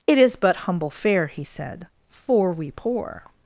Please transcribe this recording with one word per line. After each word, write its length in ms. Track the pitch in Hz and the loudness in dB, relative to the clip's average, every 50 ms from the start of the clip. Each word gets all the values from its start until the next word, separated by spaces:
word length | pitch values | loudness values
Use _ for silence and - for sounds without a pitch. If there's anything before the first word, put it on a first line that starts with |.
| _ | _
"It 100 | - 302 | 4 6
is 180 | 269 254 254 - | 6 6 4 4
but 200 | - - 190 180 - - | 2 2 0 0 0 -2
humble 220 | - 180 170 156 147 | -4 -4 -2 -4 -6
fare," 380 | - - - 214 202 185 160 | -8 -4 -2 0 0 0 0
he 160 | 147 - - | -2 -6 -12
said, 460 | 143 - - - 143 127 - - 175 _ _ _ _ _ | -12 -12 -12 -12 -12 -12 -12 -14 -16 _ _ _ _ _
"for 440 | _ - _ - 254 214 190 185 | _ -16 _ 2 2 2 2 2
we 180 | 170 160 156 147 | -2 -4 -8 -10
poor." 540 | - - - 233 247 220 - - - - - - _ _ _ | -10 -6 -6 -4 -4 -4 -6 -8 -12 -16 -18 -20 _ _ _